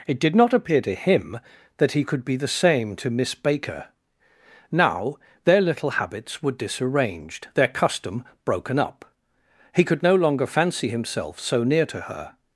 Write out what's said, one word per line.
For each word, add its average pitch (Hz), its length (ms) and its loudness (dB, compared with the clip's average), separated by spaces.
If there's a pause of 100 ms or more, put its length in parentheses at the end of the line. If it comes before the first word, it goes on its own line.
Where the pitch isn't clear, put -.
It 131 120 -2
did 160 160 2
not 240 180 6
appear 165 280 2
to 101 140 -2
him 110 440 0 (380)
that 143 160 2
he 147 100 0
could 135 220 -4
be 131 100 -2
the 135 120 -6
same 120 500 0
to - 120 -4
Miss 120 260 -2
Baker 147 520 -4 (840)
now; 113 460 0 (260)
their 180 160 6
little 160 320 0
habits - 500 -6
were 143 100 0
disarranged, 117 1040 -4
their 135 120 4
custom - 560 -2 (220)
broken 123 340 -2
up. - 260 -4 (680)
He 175 80 4
could 160 180 0
no 180 140 4
longer 147 320 2
fancy 160 420 0
himself 107 500 -6
so 120 240 0
near 151 240 2
to 95 140 -10
her. - 340 -12 (200)